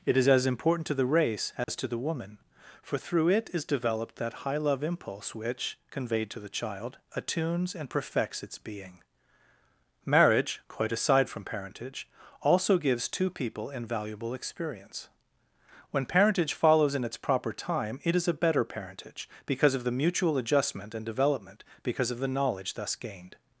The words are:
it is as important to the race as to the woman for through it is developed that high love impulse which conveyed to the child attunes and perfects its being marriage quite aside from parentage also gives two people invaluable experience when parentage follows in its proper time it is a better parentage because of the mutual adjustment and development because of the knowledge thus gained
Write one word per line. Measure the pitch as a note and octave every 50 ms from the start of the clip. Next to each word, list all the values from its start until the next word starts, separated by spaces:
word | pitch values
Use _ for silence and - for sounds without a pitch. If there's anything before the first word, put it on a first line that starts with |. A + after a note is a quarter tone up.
| _
it | C#3+ A#2+
is | C3 B2
as | C3+ C3 B2+ B2+
important | C3 B2+ - - D#3+ E3+ E3 D#3+
to | - D3
the | C3 B2+
race | B2+ D3 E3+ D#3+ A#2+ A2 G2+ - - -
as | - B2 - -
to | - -
the | A2+ A#2+
woman | A#2 B2+ D3+ E3 C3 A2 G#2 G#2 - _ _ _ _ - - - -
for | _ - -
through | C3+ - - F3+ E3+ D#3+ E3+
it | F#3+ A3 A3+ - -
is | - -
developed | - D3 B2 A#2 A#2 A2 A2 A#2 - _
that | - A#2 A#2 - -
high | - C#3+ C#3+
love | D3+ D3+ D3 C#3 C3 C#3+
impulse | E3 F3 - - - G2 G#2 - - -
which | A2 A2 A#2 B2+ - - - - _ _ _
conveyed | - C#3+ C3 A2+ A2+ A2 A2 G#2
to | - A2+
the | G#2 G2
child | - - A#2+ A2 G2+ F#2+ G#2+ B2+ - - _ _ -
attunes | C3 - - - E3 D#3+ E3 E3+ F3 F3+ F3+ -
and | E3+ D3 -
perfects | - D3 - - - C3 A2+ - - -
its | - G#2 -
being | - _ A2 G#2 G2+ F#2+ F#2 F2+ F#2 _ _ _ _ _ _ _ _ _ _ _ _ _ _ _ _ _ _ _ _ _
marriage | C#3 C#3+ D#3+ E3+ B2+ A2 B2 C#3 - - - _
quite | _ - - A2+ G#2+
aside | A#2 - - - C3+ C3+ C3 -
from | - G#2+ F#2+
parentage | - - G#2 F#2+ F#2+ - - - C3+ - - - _ _ _ - - - -
also | - C#3+ E3 F#3 - - G3 E3+
gives | C#3+ C#3 B2 A#2+ -
two | - - - F#3 F#3
people | F3+ - C3+ A2 - A2 G#2+ C3+
invaluable | C#3+ B2 A#2 G#2+ A#2+ G#2+ G#2+ G#2+ G#2+ G#2 A2+ A#2 B2
experience | B2+ - - - - E3 D#3+ A#2+ F#2+ G2+ - - - - - _ _ _ _ _ _ _ _ _ _ _ _ - - - _
when | - C#3 C3
parentage | - - F3+ G3+ G#3+ F#3+ F#3 D#3+ C#3+ -
follows | - - D#3 D#3 D#3 D3+ C#3+ C#3
in | C3+ B2
its | A2+ -
proper | - - - C3+ B2 - A#2 G#2+
time | - - - F3 D3 A2+ G#2+ A#2+ C#3+ -
it | E3 E3
is | F3+ E3+
a | F3 D#3+
better | - - E3 D#3 C#3 A#2
parentage | - - G#2+ G2 F#2 F#2+ - - A2 _ - - _ - - _
because | - C3+ C3 - C#3+ C3
of | B2+ A#2+
the | B2
mutual | A#2+ C3 C#3+ E3+ F3 - F#3 E3 D3+
adjustment | C3+ A#2+ - D3+ C#3+ C3+ - - G2 F#2 G#2+ A#2+
and | A2 A2
development | A2+ G#2+ A#2+ C3+ D3 C#3+ A2+ G2+ F2 - _ - - - - _
because | B2+ A2+ - B2+ A2+
of | B2 A#2+
the | C3+ C3+
knowledge | C3 C#3 C#3 C3 G2+ F#2+ F#2+ - -
thus | - G#2+ - -
gained | - - A2 G2+ F2+ F2+ F2+ - _ _ _ _ _